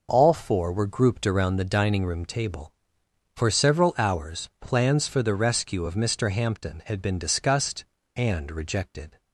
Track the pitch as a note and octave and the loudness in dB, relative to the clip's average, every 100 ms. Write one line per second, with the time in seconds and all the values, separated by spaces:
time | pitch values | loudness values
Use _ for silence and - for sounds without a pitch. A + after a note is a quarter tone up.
0 | - B2 D3+ D#3 - G2+ E2+ F#2 G2+ - | 2 6 6 4 0 -2 0 -2 -4 2
1 | B2+ - G#2 F#2+ F#2 F#2+ F#2 G#2 G#2 G2+ | 2 4 0 2 2 0 0 0 2 0
2 | F2+ E2+ F2 A#2+ A2 E2+ D2 _ _ _ | -2 -4 -6 -6 -6 -8 -14 _ _ _
3 | _ _ _ - A2+ - C#3+ D#3 F3 C#3+ | _ _ _ -2 0 4 4 4 2 4
4 | G#2+ F2 D2+ E2+ - _ - B2 B2+ D3 | 0 0 -4 -12 -14 _ -2 0 4 2
5 | - C3+ A2 G2 A2+ A#2 - F#2+ E2 F#2 | 0 -2 0 2 0 0 -4 -4 -2 -2
6 | A2+ - A2 F#2 A#2 G#2 - E2 - G#2 | -2 0 -2 0 -2 -2 -8 -12 -8 -4
7 | G2 F#2 E2+ - C3+ C#3 - - - _ | -2 -2 -2 -2 2 0 0 -8 -16 _
8 | _ - B2 F2 D2 D#2+ E2 G2+ - - | _ -4 -2 -2 -4 -8 -4 -4 -4 -12
9 | D2+ _ _ | -16 _ _